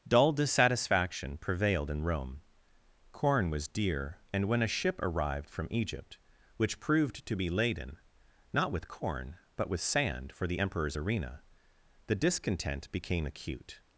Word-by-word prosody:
Dull 120 Hz, +6 st, +8 dB
dissatisfaction 120 Hz, -, +3 dB
prevailed 90 Hz, -2 st, +1 dB
in 75 Hz, +1 st, -3 dB
Rome. 75 Hz, -5 st, -3 dB, 0.7 s
Corn 140 Hz, -, +3 dB
was 75 Hz, -1 st, -3 dB
dear, 85 Hz, -5 st, -2 dB
and 100 Hz, 0 st, +1 dB
when 120 Hz, +2 st, +3 dB
a 115 Hz, -, +4 dB
ship 185 Hz, -, 0 dB
arrived 75 Hz, -5 st, -2 dB
from 80 Hz, -, -6 dB
Egypt 115 Hz, -2 st, -4 dB, 0.4 s
which 110 Hz, -1 st, 0 dB
proved 155 Hz, -5 st, +2 dB
to 110 Hz, -, -3 dB
be 95 Hz, -2 st, -1 dB
laden, 110 Hz, +6 st, 0 dB, 0.5 s
not -, -, +2 dB
with -, -, -5 dB
corn, 65 Hz, +2 st, -6 dB, 0.2 s
but -, -, -2 dB
with -, -, -2 dB
sand 65 Hz, +2 st, +1 dB
for 90 Hz, -, -3 dB
the 90 Hz, +2 st, -2 dB
Emperor's 80 Hz, -7 st, -1 dB
arena, 75 Hz, -, -3 dB, 0.6 s
the -, -, +1 dB
discontent 70 Hz, -1 st, 0 dB
became 85 Hz, -4 st, -2 dB
acute. 65 Hz, -, -9 dB
90 Hz, 145 wpm, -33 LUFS, 75-110 Hz, 0.7 s, Dull